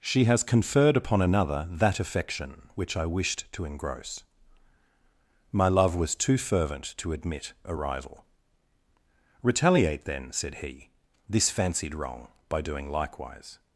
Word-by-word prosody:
She 130 - +4
has 120 -1 +5
conferred 140 +5 +5
upon 105 -5 +2
another 90 -5 +2
that 85 -3 +2
affection - - -5
which - - -5
I 80 - -1
wished 90 +3 -1
to - - -7
engross. 75 -1 -8 1.3
My 95 -2 +4
love 95 -1 +5
was 80 -2 0
too 130 +9 +3
fervent 80 - -2
to 80 - -5
admit 75 -2 -7
a - - -6
rival." 65 -1 -6 1.2
"Retaliate, 125 - +4
then," 65 -2 -7
said - - -3
he, 65 -1 -12 0.4
"this 110 0 +5
fancied 85 -4 -1
wrong 65 -6 -9 0.2
by - - -1
doing 70 -2 -7
likewise." 75 0 -7
85 Hz, 135 wpm, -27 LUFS, 75-100 Hz, 1.3 s, has